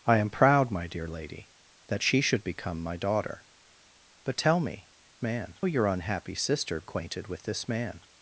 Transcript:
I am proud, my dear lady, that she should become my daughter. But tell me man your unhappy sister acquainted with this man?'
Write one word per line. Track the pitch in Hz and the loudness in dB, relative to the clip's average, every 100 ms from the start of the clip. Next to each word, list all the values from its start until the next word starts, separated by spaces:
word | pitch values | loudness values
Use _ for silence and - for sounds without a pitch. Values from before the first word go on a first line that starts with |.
I | - 113 | 6 4
am | 104 | 4
proud, | - 135 143 123 | 6 8 8 4
my | 92 85 | -2 -4
dear | 82 82 | -6 -6
lady, | 80 78 - - - _ _ - | -8 -10 -12 -16 -20 _ _ -6
that | 101 | -2
she | - 131 | 2 2
should | - 110 | 2 0
become | - 85 92 82 | -2 -6 -6 -6
my | 82 87 | -6 -4
daughter. | 98 107 - - - - _ _ - - _ _ | 0 0 -2 -10 -14 -20 _ _ -20 -20 _ _
But | - | -6
tell | - 156 175 | 0 2 2
me | 127 95 - _ _ _ | 0 -6 -16 _ _ _
man | 117 117 92 - | -4 -4 -8 -4
your | 190 147 104 | -2 2 2
unhappy | 92 87 92 - 92 | 2 -2 -4 -4 -6
sister | - 147 - 80 | -2 -2 -2 -6
acquainted | - 92 85 - 87 | -4 -6 -6 -10 -8
with | 87 | -8
this | - 104 - | -6 -6 -4
man?' | 113 113 87 - - | -4 -4 -10 -18 -20